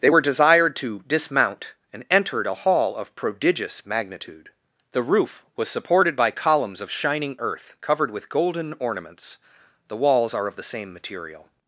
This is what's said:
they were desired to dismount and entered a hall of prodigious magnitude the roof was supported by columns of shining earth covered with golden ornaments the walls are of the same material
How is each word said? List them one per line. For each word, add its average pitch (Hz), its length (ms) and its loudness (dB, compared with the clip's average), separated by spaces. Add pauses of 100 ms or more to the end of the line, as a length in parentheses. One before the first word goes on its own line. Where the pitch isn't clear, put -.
they 127 80 6
were 156 140 8
desired 151 560 4
to 107 300 -6
dismount 135 640 -2 (200)
and 110 160 -14
entered 170 380 0
a 98 80 -2
hall 123 400 2
of 104 200 -10
prodigious 113 720 -2
magnitude 92 680 -6 (420)
the 123 100 0
roof 156 420 0 (120)
was 113 120 -2
supported 175 460 2
by 120 160 2
columns 123 500 0
of 98 100 -8
shining 147 480 -2
earth 104 420 -8
covered 147 300 0
with 104 180 -10
golden 165 460 -2
ornaments 98 600 -8 (520)
the 107 80 -8
walls 123 360 2
are 101 140 -2
of 95 80 -6
the 95 80 -12
same 104 300 -10
material 82 560 -14 (180)